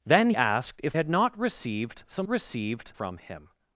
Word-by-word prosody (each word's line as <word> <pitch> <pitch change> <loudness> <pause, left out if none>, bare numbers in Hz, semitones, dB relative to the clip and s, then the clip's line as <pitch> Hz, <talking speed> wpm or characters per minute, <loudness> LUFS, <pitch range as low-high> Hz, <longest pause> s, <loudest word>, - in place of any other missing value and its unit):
Then 230 +5 +7
asked 125 - +1
if 150 +2 -1
had 160 0 +1
not 210 +7 +3
received 120 - -3
some 190 0 -5
received 120 - -3
from 90 -1 -7
him. 75 -3 -16
140 Hz, 160 wpm, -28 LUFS, -, -, Then